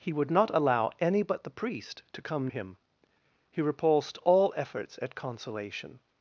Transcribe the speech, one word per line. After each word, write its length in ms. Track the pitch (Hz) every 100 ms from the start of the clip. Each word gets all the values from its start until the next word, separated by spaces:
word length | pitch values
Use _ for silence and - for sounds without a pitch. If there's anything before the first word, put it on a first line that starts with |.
He 100 | -
would 200 | 147 139
not 180 | 170 220
allow 380 | 165 143 117 113 -
any 220 | 170 202
but 220 | 202 -
the 80 | -
priest 500 | - 233 147 - - _
to 100 | -
come 240 | - 156 131
him; 300 | 127 95 92 _ _ _ _ _ _ _
he 80 | -
repulsed 560 | 151 147 165 151 139 -
all 280 | - 185 196 151
efforts 400 | 139 120 - -
at 120 | 123
consolation. 840 | - 135 113 - 107 104 - - 123 _ _